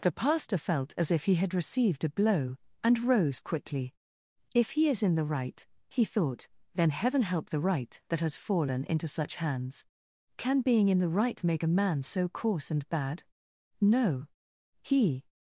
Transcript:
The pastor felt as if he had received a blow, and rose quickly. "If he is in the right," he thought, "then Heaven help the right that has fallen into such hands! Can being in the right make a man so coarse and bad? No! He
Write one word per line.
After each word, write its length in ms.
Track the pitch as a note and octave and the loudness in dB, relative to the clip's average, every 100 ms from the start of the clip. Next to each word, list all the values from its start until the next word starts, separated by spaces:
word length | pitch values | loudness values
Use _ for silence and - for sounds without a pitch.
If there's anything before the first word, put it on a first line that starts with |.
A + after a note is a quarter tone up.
The 100 | F3+ | 0
pastor 460 | - C4+ D#4+ - F3 | 0 -2 0 -2 -4
felt 380 | - D3+ C3+ - | 0 -2 -2 -4
as 160 | E3 | -2
if 140 | E3 - | 0 2
he 80 | |
had 200 | F3 F3+ | 0 0
received 520 | F3+ - - A#3 D3 D3+ | -2 -2 0 0 0 -4
a 40 | |
blow, 460 | - G#3+ F#3 B2+ C3 - - | 0 0 2 -2 -8 -16 -2
and 220 | A3+ A#3 | 0 2
rose 340 | A#3+ A#3+ D3+ C3+ | 2 2 2 -2
quickly. 560 | - D3+ - C#3 B2+ _ _ _ _ _ _ | -4 -6 -4 -6 -6 _ _ _ _ _ _
"If 180 | A#3+ A#3 | 0 0
he 160 | D4 D#4 | 2 2
is 140 | B3 | 2
in 140 | G3 E3 | 2 2
the 100 | D3+ | 0
right," 400 | C#3+ B2+ - - - _ | -2 -4 -8 -20 -20 _
he 160 | - A3 | -2 0
thought, 420 | A3 D3+ A#2+ - - - | 2 0 -2 -12 -18 -8
"then 160 | F3 E3 | 0 0
Heaven 320 | C#3+ A3+ C#4 | 2 0 0
help 280 | F#3 F3+ - | 0 -2 -2
the 100 | D3+ | -2
right 400 | F3 D#3+ B2 - _ | 0 -2 -4 -14 _
that 140 | E3 | -2
has 160 | D#3+ - | -2 -4
fallen 480 | - F#3 C#3 B2+ - | -2 -2 0 -2 -2
into 220 | D#3 D#3+ | -2 -2
such 280 | - C#3+ - | -4 -6 -4
hands! 480 | D#3+ B2+ B2+ - - _ _ _ _ - | -4 -4 -6 -10 -16 _ _ _ _ -8
Can 240 | B3 C#4 | -2 0
being 260 | B3+ A#3 G3+ | 2 4 4
in 120 | F#3 | 4
the 100 | F3 | 2
right 340 | F3 A#3+ - | 0 -2 0
make 220 | E3+ D#3+ | -2 0
a 100 | D#3+ | 2
man 300 | F3+ G3+ D3 | 2 2 0
so 240 | C3+ F#3 F3+ | -2 -2 -2
coarse 420 | - A3+ F3 - | -2 -2 -2 -2
and 180 | D3+ C#3+ | -2 -2
bad? 340 | D#3+ C3+ D#3+ _ _ _ _ _ _ | -4 -4 -6 _ _ _ _ _ _
No! 460 | G3+ B3 A3+ C3 D3+ _ _ _ _ _ | 2 4 2 -2 -6 _ _ _ _ _
He 400 | - C#4 G3+ C3 _ _ | 0 2 2 0 _ _